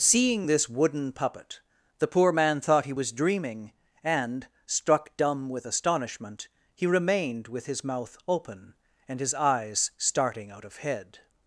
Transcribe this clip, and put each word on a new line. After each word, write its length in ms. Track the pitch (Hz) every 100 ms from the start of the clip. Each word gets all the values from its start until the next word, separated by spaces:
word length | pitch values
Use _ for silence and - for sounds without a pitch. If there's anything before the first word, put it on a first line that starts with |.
Seeing 440 | - 240 254 226 170
this 200 | 151 -
wooden 460 | 120 156 147 135
puppet, 480 | - 135 - - - _ _ _ _
the 100 | 151
poor 240 | 180 180
man 300 | 160 156 147
thought 240 | 147 151 135
he 80 |
was 180 | 135 123
dreaming, 640 | 117 165 202 143 110 107 _ _ _
and, 420 | - 156 120 127 - _
struck 520 | - - - 151 - -
dumb 340 | 147 143 135
with 160 | 127 120
astonishment, 840 | - 175 165 117 - 104 104 - _ _ _
he 100 | 175
remained 640 | 180 175 202 151 117 110
with 180 | 120 127
his 180 | 131
mouth 320 | 139 127 117 - -
open 480 | 175 - 98 98 _ _ _ -
and 100 | 127
his 160 | 135
eyes 560 | 139 147 127 107 104 - _
starting 540 | - - 127 113 101
out 120 | 101
of 120 | 107 -
head. 420 | 147 117 95 - _ _